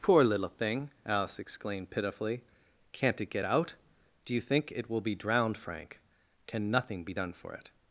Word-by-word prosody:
"Poor 180 -8 +9
little 100 -6 +3
thing!" 115 +9 -1 0.2
Alice 100 -3 +1
exclaimed 100 -3 -6
pitifully, 110 +3 -2 0.5
"can't - - +2
it - - -3
get - - -1
out? - - +2 0.5
Do 125 - -4
you 120 - +3
think 150 +4 +2
it 120 -2 -5
will 115 -1 0
be 110 - 0
drowned, 110 +2 +2
Frank? - - -10 0.5
Can 105 -2 -2
nothing 110 -7 +1
be 95 - -7
done 90 -2 -3
for 80 - -12
it?" - - -13
110 Hz, 180 wpm, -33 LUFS, 100-120 Hz, 0.5 s, Poor